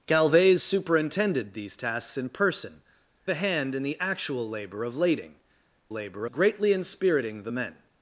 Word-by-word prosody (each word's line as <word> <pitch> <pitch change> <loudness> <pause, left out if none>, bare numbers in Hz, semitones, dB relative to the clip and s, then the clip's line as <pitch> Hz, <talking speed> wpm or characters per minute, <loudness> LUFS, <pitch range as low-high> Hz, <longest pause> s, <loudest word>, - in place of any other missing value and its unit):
Galvez 165 +4 +6
superintended 170 - +1
these 105 -2 -8
tasks 120 +1 -3
in 130 -1 -4
person, 165 - -1 0.5
a 185 - +1
hand 150 -7 -1
in 135 - -3
the 145 +4 -4
actual 170 -10 -2
labor 105 -1 -8
of 120 +1 -6
lading, 155 - 0 0.5
labor 105 -1 -8
greatly 205 - +2
inspiriting 155 - 0
the 115 +2 -8
men. 125 +1 -6
145 Hz, 140 wpm, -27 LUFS, 115-185 Hz, 0.5 s, Galvez